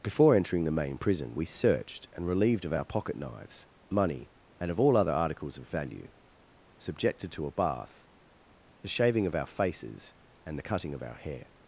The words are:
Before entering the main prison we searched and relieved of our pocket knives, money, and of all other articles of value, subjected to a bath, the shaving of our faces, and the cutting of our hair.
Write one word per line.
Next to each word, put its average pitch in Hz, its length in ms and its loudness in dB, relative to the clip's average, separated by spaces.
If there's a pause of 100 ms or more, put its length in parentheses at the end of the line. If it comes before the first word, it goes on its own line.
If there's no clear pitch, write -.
Before 147 320 6
entering 90 280 4
the 78 80 2
main 73 260 -2
prison 71 400 0
we 80 100 -2
searched - 680 0
and 87 120 -6
relieved 98 400 2
of 76 80 -2
our 71 120 -2
pocket - 320 -6
knives, - 500 -12 (220)
money, 90 420 0 (280)
and 87 120 -4
of 85 80 -2
all 131 160 6
other 92 160 6
articles 76 460 -2
of 64 100 -16
value, 62 420 -6 (720)
subjected - 540 -2
to 76 140 -4
a 71 40 -6
bath, 69 560 -2 (760)
the - 60 -10
shaving 117 380 2
of 80 100 0
our 71 120 -2
faces, 58 680 -4 (320)
and 78 120 -6
the 71 60 -8
cutting 85 320 -4
of 64 80 -8
our 60 140 -10
hair. 67 300 -10 (220)